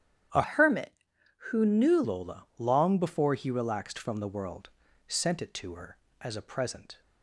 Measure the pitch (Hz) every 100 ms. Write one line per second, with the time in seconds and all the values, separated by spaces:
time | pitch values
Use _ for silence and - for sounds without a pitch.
0 | _ _ _ 147 - - 311 185 - _
1 | _ _ _ _ - 226 220 208 277 349
2 | 226 92 87 87 - - 120 131 175 196
3 | 170 - 143 135 135 123 117 104 - -
4 | - 104 101 101 95 69 - _ _ _
5 | _ - 170 170 120 - 92 87 - -
6 | _ _ 127 104 - - 123 - - -
7 | _ _